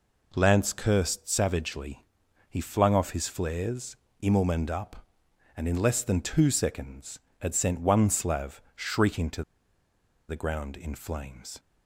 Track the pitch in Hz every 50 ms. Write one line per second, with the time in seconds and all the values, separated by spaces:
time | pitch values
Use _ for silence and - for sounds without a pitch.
0 | _ _ _ _ _ _ - 90 92 98 101 101 95 - - - - 110 104 98
1 | 87 - - - _ - - - 101 95 90 82 78 - - 71 69 71 69 -
2 | _ _ _ _ _ _ _ _ _ _ - 92 - - - 104 101 101 101 98
3 | 87 - - 85 - - - - 90 80 82 87 92 110 123 123 - - - _
4 | _ _ _ _ - 101 101 98 92 90 85 82 80 78 82 87 107 - - -
5 | - _ _ _ _ _ _ _ _ _ _ - 80 85 87 90 101 120 120 -
6 | - - 98 90 - - - 160 156 143 - - - 78 - - 65 67 65 67
7 | - - - - _ _ _ _ - 85 - - - 92 87 82 85 92 101 107
8 | 107 101 - - - 90 80 69 69 73 - - _ _ _ - - - - -
9 | 107 101 - - 82 78 - - 80 _ _ _ _ _ _ _ _ _ _ _
10 | _ _ _ _ _ - 80 76 - 80 78 78 73 69 69 - 82 78 71 -
11 | - - 82 73 67 67 64 60 60 - - - _ _ _ _ _